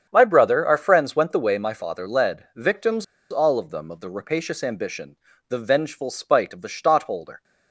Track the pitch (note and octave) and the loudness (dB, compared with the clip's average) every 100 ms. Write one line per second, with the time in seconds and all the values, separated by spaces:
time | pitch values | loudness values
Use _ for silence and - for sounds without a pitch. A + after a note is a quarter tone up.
0 | _ G3+ A#3+ E3 G#2+ B2+ E3 D3+ - F3+ | _ 4 6 6 6 2 2 0 4 4
1 | C#3 - D#3+ F3+ A2 G2+ G#2+ A2 E2+ E2 | 4 0 0 0 0 0 -2 -6 -8 -8
2 | F#2 B2+ G#2+ D#2+ _ - C3+ G3+ A3+ A3+ | -2 0 0 -2 _ -4 -4 -2 -4 -4
3 | G3 _ _ - D#3 B2+ E2 D#2 D#2+ E2+ | -8 _ _ 0 2 2 -4 -10 -12 -14
4 | F#2 G2 - D#3+ E3 - C3 G2+ G2 - | -10 -12 -6 -6 -4 -6 -6 -6 -8 -10
5 | D2 _ _ _ _ B2 A2 C#3+ D#3 - | -16 _ _ _ _ -8 0 0 0 -8
6 | C3 - - C3+ G2 F#2 G#2 - E3 D#3 | -10 -10 0 0 0 -12 -14 -4 0 0
7 | - F#2 D#2+ - _ _ _ | 0 -10 -10 -20 _ _ _